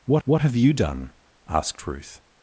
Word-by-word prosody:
"What 150 +4 +2
what 155 +3 +2
have 145 -6 +1
you 130 +5 +5
done?" 65 - -4 0.3
asked - - -4
Ruth. 70 - -12
130 Hz, 175 wpm, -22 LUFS, -, 0.3 s, you